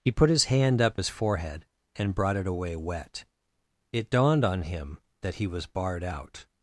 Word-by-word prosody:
He 130 - +3
put 155 +6 +5
his 160 -5 +6
hand 130 -1 +4
up 115 -1 +3
his 95 -1 -1
forehead, 85 -8 -3 0.3
and 100 -2 -2
brought 95 0 +1
it 95 -1 -3
away 90 -2 -4
wet. 85 0 -8 0.7
It 115 -1 -3
dawned 140 +2 +5
on 95 -4 0
him 80 -2 -9 0.2
that - - -5
he 105 - -2
was 85 -3 -6
barred 90 0 -4
out. 90 0 -9
95 Hz, 190 wpm, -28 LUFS, 85-120 Hz, 0.7 s, his